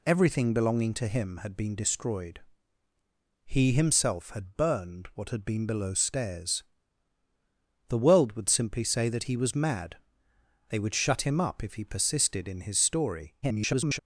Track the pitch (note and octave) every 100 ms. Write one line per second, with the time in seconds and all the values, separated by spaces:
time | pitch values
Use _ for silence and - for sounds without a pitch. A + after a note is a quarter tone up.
0 | - F3 F3 - A#2+ A#2 A2+ A#2 A2+ A2
1 | A2+ A#2+ F#2+ F2+ G#2+ G2 G#2+ G#2 G#2 -
2 | B2 G2+ E2+ - - _ _ _ _ _
3 | _ _ _ _ - C#3 C3 B2 D#3+ -
4 | B2+ F2+ - A2 F#2+ - D#3+ B2 F2 F2
5 | F#2+ - G#2 A#2 G2+ A2 A2 G#2+ F#2+ F#2+
6 | - C3+ A2 F2 E2+ - - _ _ _
7 | _ _ _ _ _ _ _ _ _ A#2
8 | C3+ F#3 B2 G#2+ G2+ - A2+ - A2+ -
9 | A#2 A#2 - A#2+ B2 C#3+ D#3 G#2+ E2+ -
10 | _ _ _ _ _ _ _ A2 G#2 -
11 | - C3+ C#3+ D3+ E3 - A2 - G#2+ A#2
12 | - D3 - G2 F2+ F#2 G#2 G2+ - D#3+
13 | C#3 E2 D#2 _ C3+ G#2+ G#2+ C3 C#3 -